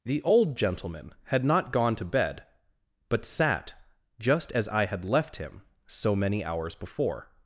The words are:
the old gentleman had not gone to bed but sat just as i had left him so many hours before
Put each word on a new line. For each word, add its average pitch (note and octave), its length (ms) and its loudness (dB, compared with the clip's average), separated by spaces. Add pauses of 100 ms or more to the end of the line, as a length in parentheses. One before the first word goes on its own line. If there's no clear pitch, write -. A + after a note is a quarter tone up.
the C#3 200 -2
old F#3 320 4
gentleman F2+ 580 -2 (120)
had C3 200 0
not D3+ 260 2
gone A#2 240 4
to G#2+ 100 -6
bed F2 400 -2 (640)
but - 160 0
sat - 500 0 (440)
just C3+ 320 2
as A2+ 160 0
i G#2+ 180 2
had F#2 200 -6
left C3 320 0
him D#2 260 -12 (220)
so - 300 0
many G2 280 0
hours E2 320 -4
before F2+ 560 -6 (140)